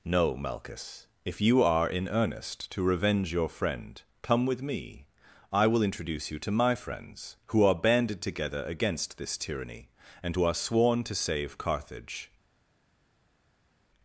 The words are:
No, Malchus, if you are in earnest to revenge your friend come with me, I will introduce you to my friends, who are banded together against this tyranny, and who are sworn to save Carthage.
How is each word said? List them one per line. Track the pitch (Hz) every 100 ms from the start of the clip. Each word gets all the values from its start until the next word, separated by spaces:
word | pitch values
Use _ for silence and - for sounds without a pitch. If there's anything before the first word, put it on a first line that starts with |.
No, | 82 90 80
Malchus, | 65 69 57 - 57 - - - _
if | - -
you | 107 127
are | 87 82 82
in | 90 95
earnest | 110 104 57 - - -
to | -
revenge | 90 90 104 104 90
your | 85 80
friend | - 87 64 53 - _ _
come | - 120 127
with | 127
me, | 139 110 58 50 - _ - - _
I | 98 110
will | 117
introduce | 104 92 85 73 -
you | 76
to | -
my | 107 123
friends, | 120 - - 95 101 - - -
who | 110
are | 98 87
banded | 110 120 117 98
together | 101 80 76 71
against | 65 85 107 80 - -
this | 71 -
tyranny, | - 69 60 57 - _ - -
and | 87
who | 87
are | 85
sworn | 85 - 113 120 117
to | 117
save | 104 - 76 71 -
Carthage. | 85 73 - 58 58 - - _ _ _ _ _ _ _ _ _ _ _ _ _ _ _ _ _